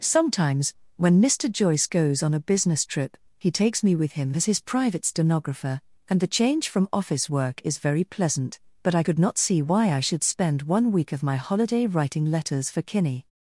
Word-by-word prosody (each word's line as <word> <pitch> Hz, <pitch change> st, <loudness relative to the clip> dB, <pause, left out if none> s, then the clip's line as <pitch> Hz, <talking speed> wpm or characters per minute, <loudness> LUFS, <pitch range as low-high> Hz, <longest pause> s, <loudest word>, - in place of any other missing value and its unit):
Sometimes, 170 Hz, -, +2 dB, 0.2 s
when 175 Hz, +1 st, +5 dB
Mister 275 Hz, +6 st, +4 dB
Joyce 195 Hz, -, +2 dB
goes 150 Hz, -6 st, 0 dB
on 155 Hz, -1 st, +1 dB
a 155 Hz, -, 0 dB
business 180 Hz, -2 st, +1 dB
trip, 135 Hz, -4 st, -5 dB, 0.2 s
he 180 Hz, -4 st, -1 dB
takes 215 Hz, +6 st, +1 dB
me 190 Hz, -4 st, +4 dB
with 155 Hz, -3 st, -2 dB
him 135 Hz, -3 st, -4 dB
as 165 Hz, +2 st, +1 dB
his 210 Hz, -4 st, +2 dB
private 250 Hz, -10 st, -2 dB
stenographer, 145 Hz, -5 st, -1 dB, 0.3 s
and 190 Hz, -1 st, +2 dB
the 185 Hz, -, +1 dB
change 260 Hz, -, +1 dB
from 195 Hz, -1 st, 0 dB
office 165 Hz, -8 st, -2 dB
work 135 Hz, -3 st, -3 dB
is 150 Hz, -1 st, -2 dB
very 150 Hz, +2 st, 0 dB
pleasant; 160 Hz, -, -3 dB, 0.2 s
but 180 Hz, -1 st, 0 dB
I 165 Hz, -, +3 dB
could 165 Hz, 0 st, -1 dB
not 185 Hz, +7 st, +2 dB
see 180 Hz, -7 st, +3 dB
why 190 Hz, +8 st, +2 dB
I 135 Hz, -, 0 dB
should 145 Hz, +4 st, -1 dB
spend 150 Hz, -7 st, +1 dB
one 210 Hz, +9 st, +1 dB
week 165 Hz, -6 st, 0 dB
of 150 Hz, -2 st, -5 dB
my 140 Hz, -3 st, -1 dB
holiday 225 Hz, -, 0 dB
writing 155 Hz, -, -1 dB
letters 150 Hz, -4 st, -2 dB
for 165 Hz, -, -3 dB
Kinney. 155 Hz, -9 st, -3 dB
165 Hz, 200 wpm, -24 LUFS, 145-200 Hz, 0.3 s, when